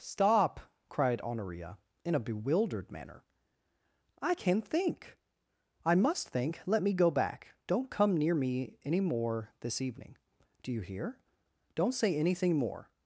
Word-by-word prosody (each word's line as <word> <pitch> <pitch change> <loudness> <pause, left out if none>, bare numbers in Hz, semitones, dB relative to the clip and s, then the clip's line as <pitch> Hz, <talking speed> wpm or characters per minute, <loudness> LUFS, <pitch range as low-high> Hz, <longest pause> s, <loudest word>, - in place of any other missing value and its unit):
Stop!' 200 -4 +4 0.3
cried 125 -2 +1
Honoria, 95 -6 -7 0.3
in 170 -2 0
a - - +3
bewildered 120 - -1
manner; - - -13 1.0
I 360 - +2
can 195 - +2
think. 340 - -2 0.7
I 170 +1 +5
must 275 - +3
think. 135 +7 -2
Let 215 +2 +2
me 200 +1 +3
go 175 -2 +5
back. - - -2
Don't 245 +9 0
come 205 -3 +3
near 160 +3 +3
me 130 -5 -2
any 160 +7 +1
more 115 - -1
this 120 +2 -3
evening. 130 -3 -7 0.5
Do 125 - -5
you 115 -3 -3
hear? 100 - -7 0.6
Don't 255 - +2
say 220 -9 +2
anything 175 +2 +2
more. 125 -5 -3
165 Hz, 145 wpm, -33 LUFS, 120-200 Hz, 1.0 s, I